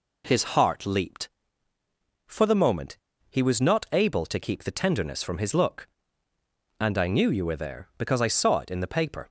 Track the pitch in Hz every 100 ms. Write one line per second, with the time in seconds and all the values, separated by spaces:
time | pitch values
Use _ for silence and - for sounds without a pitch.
0 | _ _ - 127 - 151 104 78 101 98
1 | 87 - - _ _ _ _ _ _ _
2 | _ _ _ - 214 208 151 85 69 -
3 | _ _ _ 131 127 117 135 214 - 170
4 | 208 98 80 101 - 101 - - 190 135
5 | 78 67 - 87 104 165 160 - - _
6 | _ _ _ _ _ _ _ _ 107 98
7 | 87 110 233 110 85 76 73 62 - _
8 | 117 127 117 - 233 95 - 90 92 165
9 | 160 - -